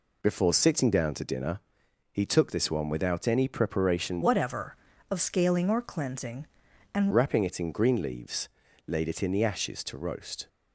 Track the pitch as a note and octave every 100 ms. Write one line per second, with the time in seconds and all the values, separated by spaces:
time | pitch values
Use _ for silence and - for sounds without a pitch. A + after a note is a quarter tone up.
0 | _ _ G#2 - F2+ E2 E3 D3+ B2 F#2+
1 | D#2 C#2 - C2 C#2 F#2+ _ _ _ _
2 | _ - G2+ - C#3+ E2+ - D#2 D2+ D#2
3 | F#2 F2 - A#2+ C3 - A2 G2+ F#2+ F2
4 | - F2+ D3 A3+ B2+ A#2 - - _ _
5 | _ F3+ - F#3 F3 F3 F3+ A3+ A#3+ -
6 | C3+ C3 A#2+ B2 D3 _ _ _ _ G3+
7 | G3 A2 C3+ B2 F#2 - E2+ D#2 A#2 A#2+
8 | C#2+ B1 A1+ - - _ _ _ - D#2+
9 | D#2+ E2 F#2 G2 A2 F#2 - - - C2+
10 | E2+ - - - - _ _